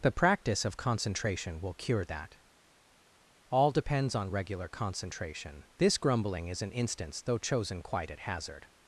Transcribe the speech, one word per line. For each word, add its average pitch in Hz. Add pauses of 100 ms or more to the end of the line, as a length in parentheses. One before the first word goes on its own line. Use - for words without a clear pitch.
The 131
practice 170
of 104
concentration 98
will 92
cure 110
that. 78 (1120)
All 135
depends 139
on 98
regular 92
concentration. 82 (120)
This 190
grumbling 101
is 92
an 98
instance, 107
though 120
chosen 101
quite 85
at 78
hazard. 82 (220)